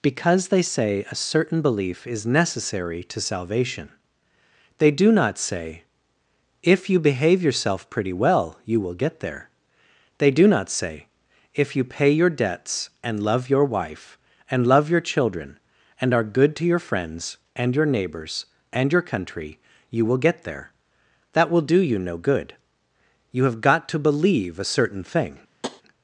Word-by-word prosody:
Because 170 Hz, +6 st, +2 dB
they 185 Hz, -2 st, +3 dB
say 105 Hz, -, -1 dB
a -, -, -9 dB
certain 160 Hz, +1 st, 0 dB
belief 100 Hz, -, -2 dB
is 115 Hz, -3 st, -7 dB
necessary 110 Hz, -, -1 dB
to -, -, -9 dB
salvation. 110 Hz, +8 st, -4 dB, 0.9 s
They 150 Hz, -, +7 dB
do 190 Hz, +9 st, +5 dB
not 205 Hz, -6 st, +3 dB
say, 80 Hz, -1 st, -6 dB, 0.8 s
if 185 Hz, +2 st, +4 dB
you 185 Hz, -1 st, +4 dB
behave 160 Hz, +4 st, +3 dB
yourself 110 Hz, -, -1 dB
pretty 95 Hz, -5 st, -4 dB
well 90 Hz, -, +1 dB
you 115 Hz, 0 st, 0 dB
will 90 Hz, -2 st, -7 dB
get -, -, -3 dB
there; -, -, -9 dB, 0.7 s
they 140 Hz, -1 st, +5 dB
do 170 Hz, +8 st, +7 dB
not 205 Hz, -, +3 dB
say, 80 Hz, -5 st, -5 dB, 0.5 s
if 140 Hz, -1 st, -1 dB
you 130 Hz, -, +1 dB
pay 135 Hz, +3 st, +1 dB
your 170 Hz, +5 st, +4 dB
debts 120 Hz, -9 st, -3 dB
and 115 Hz, -3 st, -4 dB
love 125 Hz, +5 st, -1 dB
your 140 Hz, +1 st, +4 dB
wife, 85 Hz, -, -7 dB, 0.3 s
and 125 Hz, -2 st, +1 dB
love 140 Hz, +5 st, +5 dB
your 170 Hz, 0 st, +3 dB
children, 85 Hz, -, -3 dB, 0.4 s
and 125 Hz, -1 st, +2 dB
are 115 Hz, -, +3 dB
good 135 Hz, +8 st, +2 dB
to 165 Hz, -, -3 dB
your 175 Hz, 0 st, +3 dB
friends, 85 Hz, -, -6 dB, 0.2 s
and 125 Hz, +1 st, -1 dB
your 155 Hz, +1 st, +3 dB
neighbors, 90 Hz, -, -3 dB, 0.3 s
and 130 Hz, +4 st, 0 dB
your 180 Hz, -, +4 dB
country, 85 Hz, -, -8 dB, 0.3 s
you 115 Hz, 0 st, 0 dB
will 120 Hz, +3 st, +1 dB
get 165 Hz, +6 st, +1 dB
there; -, -, -11 dB, 0.6 s
that 165 Hz, +1 st, +3 dB
will 170 Hz, 0 st, +4 dB
do 165 Hz, +4 st, +4 dB
you 140 Hz, -, +1 dB
no 90 Hz, -2 st, -6 dB
good; 85 Hz, -, -1 dB, 0.8 s
you 130 Hz, +1 st, 0 dB
have 115 Hz, -4 st, -1 dB
got 165 Hz, +7 st, +4 dB
to 160 Hz, -, -2 dB
believe 150 Hz, -, +1 dB
a -, -, -6 dB
certain 95 Hz, -1 st, -1 dB
thing. -, -, -3 dB
130 Hz, 165 wpm, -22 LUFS, 100-160 Hz, 0.9 s, They